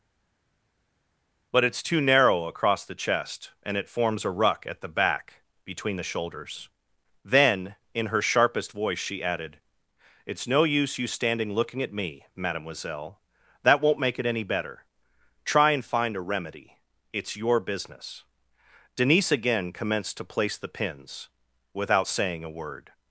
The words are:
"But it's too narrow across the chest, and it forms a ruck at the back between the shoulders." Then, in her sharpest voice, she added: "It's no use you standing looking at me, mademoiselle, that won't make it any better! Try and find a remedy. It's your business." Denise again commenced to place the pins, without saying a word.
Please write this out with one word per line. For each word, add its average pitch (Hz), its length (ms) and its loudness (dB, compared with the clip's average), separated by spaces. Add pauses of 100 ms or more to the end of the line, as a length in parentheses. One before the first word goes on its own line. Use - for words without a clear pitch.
(1500)
"But 123 120 6
it's - 180 -2
too 165 180 0
narrow 131 460 6
across 98 380 0
the 95 100 -10
chest, - 560 -4 (140)
and 101 120 -4
it 98 120 -4
forms 110 360 0
a 101 60 0
ruck 92 360 2
at - 160 -8
the 95 60 -10
back 82 540 0 (220)
between 95 320 -6
the 90 80 -6
shoulders." 80 640 -8 (560)
Then, 101 520 2 (160)
in 113 160 -2
her 104 140 0
sharpest 117 500 2
voice, 104 280 -4
she - 240 -8
added: 80 340 -4 (720)
"It's - 180 -6
no 135 160 4
use 143 380 0
you 120 80 -2
standing 113 460 -2
looking 117 280 -2
at 117 120 -6
me, 87 320 -6 (100)
mademoiselle, 80 840 -6 (440)
that 135 160 6
won't 147 180 2
make 127 220 -2
it 120 80 -2
any 113 160 -2
better! 87 420 -6 (580)
Try 151 280 4
and 139 120 -2
find 117 320 -2
a 95 40 -4
remedy. 87 580 -6 (340)
It's - 240 -6
your 113 240 2
business." - 640 -8 (680)
Denise 156 380 4
again 110 400 0
commenced 107 460 -4
to - 60 -10
place 107 320 -2
the - 120 -12
pins, 71 640 -8 (440)
without 98 340 2
saying 87 380 -2
a 80 60 -8
word. 76 420 -10 (200)